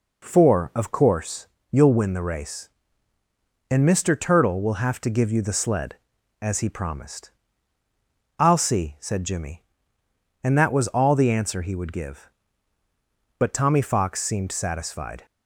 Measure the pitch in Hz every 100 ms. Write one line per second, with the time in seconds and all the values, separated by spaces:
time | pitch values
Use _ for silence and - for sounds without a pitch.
0 | _ _ - 180 160 95 85 - 110 -
1 | 135 85 - - - _ _ 127 147 113
2 | 101 90 87 80 73 - - _ _ _
3 | _ _ _ _ _ _ _ 135 143 185
4 | - 151 - 175 117 92 104 98 127 123
5 | 123 110 110 113 104 98 - 98 65 -
6 | _ _ _ _ 107 101 110 - 87 71
7 | 60 - - _ _ _ _ _ _ _
8 | _ _ _ - 160 170 - 107 78 -
9 | - 101 92 90 76 85 _ _ _ _
10 | _ _ _ _ 127 139 156 139 113 120
11 | 135 143 127 113 101 92 87 90 85 85
12 | 73 69 _ _ _ _ _ _ _ _
13 | _ _ _ _ 117 - 139 147 127 110
14 | 95 - - 104 95 - 92 82 - -
15 | 64 55 _ _